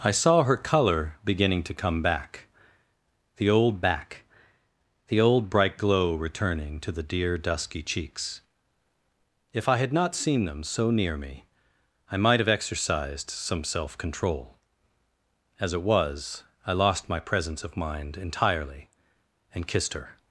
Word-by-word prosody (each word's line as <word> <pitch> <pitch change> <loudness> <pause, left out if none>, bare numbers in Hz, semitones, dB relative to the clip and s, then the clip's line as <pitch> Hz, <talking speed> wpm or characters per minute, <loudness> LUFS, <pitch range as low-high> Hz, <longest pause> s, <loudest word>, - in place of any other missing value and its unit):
I - - +4
saw 165 +11 +6
her 135 -1 +3
color 80 - +2
beginning 95 -3 +2
to - - -7
come 80 -3 -2
back - - -2 0.9
the 100 - +1
old 110 -2 +4
back 90 -4 -1 0.8
the 110 - +1
old 115 -3 +5
bright 100 -1 +4
glow 95 -5 +2
returning 80 -2 -4
to - - -6
the 80 0 -6
dear 90 +3 -1
dusky 85 -1 -4
cheeks. - - -5 1.1
If 110 - -4
I 130 -1 +5
had 135 +2 0
not 175 +1 +2
seen 140 - +1
them 75 -3 -7
so 115 +9 0
near 90 -8 +1
me, 70 -2 -13 0.6
I 95 - -3
might 115 +4 +5
have 110 - +2
exercised 75 -9 0
some - - -4
self - - -4
control - - -4 1.0
as 90 -3 -2
it 90 -1 -2
was, 75 -9 0 0.2
I 95 - -1
lost 95 -2 +2
my - - -2
presence 80 -2 -3
of - - -11
mind 75 -1 -6
entirely, 85 -6 -2 0.6
and 85 0 -7
kissed - - 0
her. - - -12
90 Hz, 150 wpm, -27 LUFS, 80-110 Hz, 1.1 s, saw